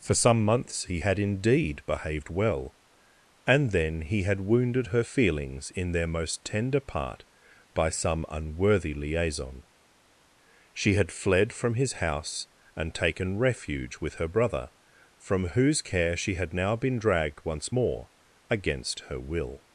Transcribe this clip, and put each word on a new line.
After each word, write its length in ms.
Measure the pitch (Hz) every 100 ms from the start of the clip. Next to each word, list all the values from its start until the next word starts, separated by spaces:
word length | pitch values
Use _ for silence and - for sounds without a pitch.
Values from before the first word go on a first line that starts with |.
For 140 | -
some 280 | 107 123 113
months 420 | 104 120 - -
he 160 | - 87
had 200 | 101 95
indeed 640 | 101 101 107 131 82 71
behaved 460 | - 76 80 78 -
well, 460 | 85 110 71 65 _ _ _ _ _ _ _
and 280 | - 139 135
then 300 | 95 80 80
he 200 | 76 107
had 180 | 92 98
wounded 480 | 95 120 123 123 120
her 140 | 120
feelings 720 | 117 - 101 76 67 67 -
in 180 | - 90
their 160 | 87 85
most 380 | 82 82 -
tender 340 | - 107 123 139
part 460 | - 80 67 - - _ - - _
by 160 | 87 80
some 340 | - 90 80 -
unworthy 680 | 78 78 78 98 104 78
liaison. 680 | 71 73 80 85 78 65 65 - _ _ _ _ _ _ _ _ _ _
She 220 | - -
had 160 | 98 87
fled 420 | - 101 92 110
from 220 | - 120
his 200 | 117 135
house 520 | - 82 73 - - - _ _ -
and 180 | 82
taken 440 | - 85 - 92 98
refuge 600 | 127 120 - 69 62 -
with 140 | 76
her 140 | - 82
brother, 420 | 107 120 69 62 _ _ _ - _
from 320 | - 95 90
whose 340 | 123 135 151
care 340 | - 92 85 85
she 180 | -
had 180 | 90 87
now 240 | 90 95 117
been 240 | 135 123
dragged 440 | 107 87 78 -
once 300 | 85 78 -
more, 380 | 123 110 60 - _ _ _ _
against 500 | 110 85 69 - - -
her 120 | 67
will. 420 | 65 82 65 67 _